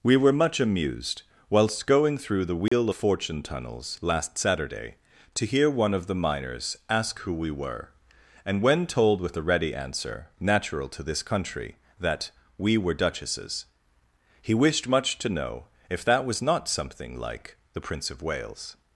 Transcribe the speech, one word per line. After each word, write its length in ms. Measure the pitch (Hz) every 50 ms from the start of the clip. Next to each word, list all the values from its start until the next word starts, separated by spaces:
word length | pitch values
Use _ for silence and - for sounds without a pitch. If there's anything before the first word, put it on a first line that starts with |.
| -
We 140 | 117 131
were 160 | 131 135 139 143
much 260 | 147 165 160 - -
amused, 600 | 131 110 98 90 78 67 58 58 60 - - - - _ _ _ _
whilst 380 | _ 101 104 110 107 - - -
going 320 | - 139 143 151 151 147
through 280 | 135 - - 104 95 92
the 100 | 85 87
Wheel 340 | 82 95 110 120 120 120
of 80 | 110 95
Fortune 480 | - - 104 95 90 - - 82 76
tunnels 560 | 71 - 73 65 60 58 60 60 60 - - -
last 380 | - 85 82 78 - - _ -
Saturday, 560 | - 104 92 82 76 62 55 52 57 57 - _ _ _ _ _ - _ _
to 100 | - 110
hear 240 | 104 127 135 147 151
one 240 | 139 120 107 104
of 140 | 101 95 87
the 80 | 95 95
miners 640 | 92 85 78 73 69 65 64 62 60 - - - - _ -
ask 300 | 113 110 110 - - -
who 120 | - 98
we 180 | 87 80 80 80
were, 380 | 73 69 69 65 60 53 - - _ _ _ _ _ _ _ _ _ - _
and 160 | 98 98 98
when 240 | 107 131 147 170 175
told 340 | - - 127 113 107 104 90
with 140 | 87 87
the 80 | - 82
ready 340 | 78 85 87 85 82 78 58
answer, 520 | 69 67 65 - - - 67 53 - - - _ _
natural 500 | 87 98 104 101 - - 82 73 67 65
to 140 | - -
this 200 | 76 78 76 -
country, 540 | - - 113 98 87 - - 69 55 - - _ _ _ _ _
that 300 | 90 82 78 71 - - _ _ _ _ _ -
"we 180 | 92 107 113
were 160 | 110 92 87
Duchesses," 720 | 82 73 92 85 - - 71 - - - - - - - - _ _ _ _ _ _ _ _ _ _ _ _ _ _ _
he 100 | _ -
wished 340 | 110 113 139 156 - - -
much 300 | 127 131 131 - - -
to 140 | - - 113
know 340 | 95 76 67 60 57 64 - _ _ _ _ _
if 160 | 92 - -
that 220 | 117 120 135 135
was 160 | 127 110 -
not 260 | 123 143 175 - - -
something 500 | - - 76 65 - - 65 60 62 60
like 380 | 58 58 58 58 _ - - _ _ _
the 80 | _ -
Prince 300 | - - 85 73 - -
of 100 | 82 65
Wales. 560 | 76 80 76 65 57 53 55 - - - - _ _ _ _